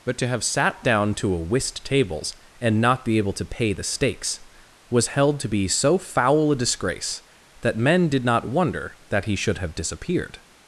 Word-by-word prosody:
But 125 Hz, 0 st, -4 dB
to 130 Hz, -, 0 dB
have 125 Hz, -4 st, -2 dB
sat -, -, +1 dB
down 105 Hz, -1 st, +3 dB
to 105 Hz, -2 st, -1 dB
a 85 Hz, -, -3 dB
whist 120 Hz, +11 st, -2 dB
tables 135 Hz, -1 st, -1 dB, 0.2 s
and 115 Hz, -2 st, +2 dB
not 130 Hz, +2 st, +3 dB
be 110 Hz, -2 st, +2 dB
able 100 Hz, -3 st, 0 dB
to -, -, -6 dB
pay 110 Hz, -4 st, -2 dB
the 95 Hz, -, -6 dB
stakes -, -, -1 dB, 0.5 s
was 120 Hz, -1 st, +3 dB
held 140 Hz, +1 st, +2 dB
to 135 Hz, -3 st, -4 dB
be 100 Hz, -3 st, 0 dB
so 140 Hz, -, +4 dB
foul 150 Hz, -5 st, +3 dB
a -, -, +3 dB
disgrace 125 Hz, -3 st, -2 dB, 0.4 s
that -, -, 0 dB
men 165 Hz, +9 st, +4 dB
did 135 Hz, -3 st, 0 dB
not 115 Hz, -2 st, +2 dB
wonder -, -, -2 dB
that -, -, 0 dB
he 105 Hz, -, -1 dB
should 95 Hz, -, -1 dB
have 90 Hz, -4 st, -7 dB
disappeared. -, -, -4 dB
120 Hz, 195 wpm, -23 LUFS, 105-135 Hz, 0.5 s, so